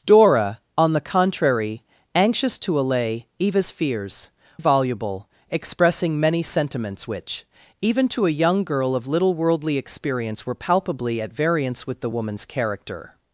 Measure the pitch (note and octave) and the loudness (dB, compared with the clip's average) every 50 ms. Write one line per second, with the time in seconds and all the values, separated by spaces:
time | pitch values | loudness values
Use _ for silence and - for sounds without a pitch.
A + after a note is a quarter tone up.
0 | _ - G#3 G#3+ A3 G3 C#3+ A#2 G#2 G2+ A2 - _ _ _ - E3 D#3+ D#3+ D3+ | _ 8 8 8 8 8 6 4 2 0 -4 -10 _ _ _ 2 2 2 2 -2
1 | - - - F#3 F3+ F#3+ F3+ - E3+ C#3+ B2+ A2+ G#2+ G#2+ G#2+ A2+ _ _ _ _ | -4 0 0 2 2 2 0 0 0 2 2 2 -2 -4 -6 -10 _ _ _ _
2 | _ _ _ E3+ F#3+ A3+ A#3+ - - B3+ - - - - E3 C#3+ C3 C3 C3 B2 | _ _ _ 2 2 2 2 0 -4 -4 -6 -6 -4 -2 0 0 0 0 0 0
3 | A#2+ A2+ A2+ A#2 - _ _ _ F3+ G3+ F3 G3 F#3 - - - D#3+ C#3+ B2 G#2+ | 0 -2 -4 -6 -8 _ _ _ -2 0 0 0 -2 -2 -4 -4 -2 -2 -2 -4
4 | G2 G2 - - - - _ _ _ _ _ - D#3 D#3+ C#3 C3+ C3+ B2+ A#2+ G2 | -6 -8 -10 -14 -18 -20 _ _ _ _ _ -2 2 2 4 4 2 0 -2 -4
5 | A2+ G#2 G2 F#2+ - _ _ _ _ _ - D#3+ - - - - F3 E3+ E3+ - | -4 -6 -6 -6 -10 _ _ _ _ _ -6 -6 -6 -8 0 2 4 4 4 0
6 | F3+ E3 D#3 D3+ D#3 D#3+ E3+ E3+ E3 - - D#3+ D3 C#3+ - B2+ A2+ G#2 G2 - | -2 -2 0 2 2 2 2 0 -4 -2 -2 -2 -2 -2 -4 -6 -6 -6 -8 -10
7 | - - G#2+ F2+ _ - - - _ _ _ _ - _ _ _ - A3 A#3 B3 | -8 -8 -8 -8 _ -10 -12 -12 _ _ _ _ -20 _ _ _ -2 0 2 2
8 | C4 B3+ - B3+ G#3 E3+ D#3 C#3+ E3 E3 F#3 G3+ F#3+ D#3 D3 C3+ C3 C3 C3 B2+ | 0 0 0 0 0 0 2 2 2 2 2 2 0 0 -2 0 0 0 -2 -2
9 | A#2 C3+ D3 E3+ F#3 F#3+ F3+ D#3 E3 E3 E3 D#3 D3 D#3 D3 C3+ B2 - - - | -2 -2 0 2 2 2 0 2 2 0 0 0 0 -2 -2 -2 -4 -6 -14 -6
10 | - D3+ C3 B2 A#2 A2 A2 - - B2+ A#2+ _ - - F3+ F#3+ F#3 - D#3 B2+ | -4 -4 -2 -2 -4 -4 -6 -6 -6 -8 -8 _ 0 2 2 2 2 -2 -6 -4
11 | A#2+ A#2+ A#2 A2+ A2 G2 A2+ B2+ D3+ E3 E3+ D#3+ C3+ B2+ B2 - - - B2 _ | -4 -4 -2 -4 -6 -6 -4 -2 0 0 0 0 -2 -4 -4 -6 -8 -8 -8 _
12 | - A#2 A2+ A#2 A2 G#2+ G#2 G2+ - - - C3+ A#2+ A2 G#2 - _ - G2 E2 | -4 -4 -4 -2 -4 -4 -6 -8 -10 -8 -4 -4 -2 -2 -4 -6 _ -12 -12 -12
13 | - - _ _ _ _ | -12 -18 _ _ _ _